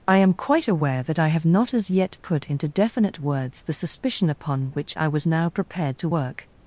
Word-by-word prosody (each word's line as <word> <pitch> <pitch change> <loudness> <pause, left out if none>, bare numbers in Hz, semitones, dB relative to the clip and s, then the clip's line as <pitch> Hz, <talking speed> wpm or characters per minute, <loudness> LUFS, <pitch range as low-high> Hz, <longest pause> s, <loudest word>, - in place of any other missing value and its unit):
I 190 0 +7
am 190 -1 +6
quite 290 - +1
aware 145 - +1
that 160 +6 -3
I 160 - +4
have 165 +1 0
not 210 +10 +4
as 220 -5 +1
yet 185 0 +1
put 155 -5 -3
into 145 +2 -2
definite 205 - 0
words 135 -3 -3
the 160 - -4
suspicion 180 - +1
upon 135 -2 -3
which 145 -1 -4
I 155 - +1
was 150 +1 0
now 165 +1 +2
prepared 165 -6 -4
to 170 - -2
work. 155 -6 -3
165 Hz, 215 wpm, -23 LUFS, 145-190 Hz, -, I